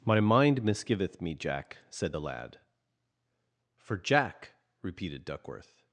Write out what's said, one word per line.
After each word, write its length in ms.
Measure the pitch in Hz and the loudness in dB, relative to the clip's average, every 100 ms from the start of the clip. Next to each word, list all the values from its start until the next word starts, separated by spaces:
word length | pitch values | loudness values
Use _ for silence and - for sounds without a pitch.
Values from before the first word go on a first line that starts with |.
"My 160 | - 107 | 4 4
mind 440 | 107 117 147 131 | 6 6 6 4
misgiveth 580 | 107 101 - 104 92 - | 0 -2 -2 0 -2 -4
me 140 | 87 | -8
Jack," 420 | 76 76 69 - - _ | -6 -4 -6 -8 -20 _
said 220 | - 90 | -6 -4
the 100 | 76 | -4
lad. 380 | 73 62 60 - _ _ _ _ _ _ _ _ _ _ _ | -8 -10 -12 -18 _ _ _ _ _ _ _ _ _ _ _
"For 220 | _ - 98 | _ -10 -8
Jack!" 560 | - 143 127 - - _ _ _ | 2 2 2 -10 -20 _ _ _
repeated 440 | 98 90 90 69 | -12 -8 -8 -8
Duckworth. 580 | - 71 - 53 - _ _ | -10 -12 -12 -16 -16 _ _